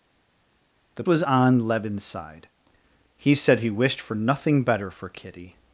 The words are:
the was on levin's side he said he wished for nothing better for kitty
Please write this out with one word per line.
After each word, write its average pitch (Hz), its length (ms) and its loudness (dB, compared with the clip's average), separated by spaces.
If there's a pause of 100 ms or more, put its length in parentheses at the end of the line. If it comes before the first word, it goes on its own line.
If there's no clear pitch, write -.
(960)
the 117 100 -8
was 165 160 2
on 127 480 4
levin's 107 380 -4
side 80 420 -12 (720)
he 143 180 2
said 135 240 2
he 117 100 -2
wished 117 300 -2
for - 160 -10
nothing 135 480 0
better 104 260 -2
for 87 200 -14
kitty 90 480 -20 (160)